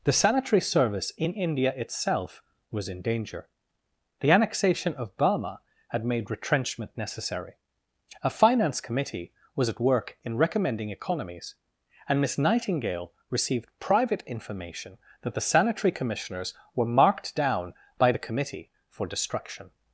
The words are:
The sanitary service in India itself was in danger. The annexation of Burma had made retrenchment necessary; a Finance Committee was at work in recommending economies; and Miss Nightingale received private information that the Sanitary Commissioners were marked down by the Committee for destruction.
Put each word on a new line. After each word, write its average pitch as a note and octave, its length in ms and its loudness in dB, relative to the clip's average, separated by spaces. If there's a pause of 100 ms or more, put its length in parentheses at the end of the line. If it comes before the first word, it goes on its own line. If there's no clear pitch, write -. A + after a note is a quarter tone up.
The C#3+ 80 2
sanitary A3 500 4
service A2 540 2
in D#3 200 -2
India D3+ 400 0
itself - 680 -4 (300)
was G2+ 160 -4
in F#2 140 -8
danger. A2 480 -4 (720)
The C#3 100 4
annexation F#3+ 640 2
of A#2 240 -8
Burma C3+ 420 0 (300)
had A#2 160 -4
made A#2 260 -2
retrenchment - 680 -4
necessary; F#2 580 -8 (680)
a C3+ 60 0
Finance A3 500 4
Committee A2+ 540 -6 (240)
was A#2+ 120 4
at A2 120 -4
work B2 440 2
in A2+ 140 -4
recommending C3 540 0
economies; F#2+ 640 -6 (520)
and C#3+ 140 2
Miss - 160 0
Nightingale C#3 760 0 (200)
received B2 480 -2
private A3 480 2
information F#2+ 720 -10 (220)
that A#2+ 120 -6
the G2+ 80 -2
Sanitary G3 480 2
Commissioners G2 640 -4 (220)
were A#2 180 2
marked - 400 4
down G#2 400 0 (240)
by B2+ 140 6
the A#2 100 0
Committee A2+ 520 -6 (180)
for - 180 -6
destruction. - 640 -6 (220)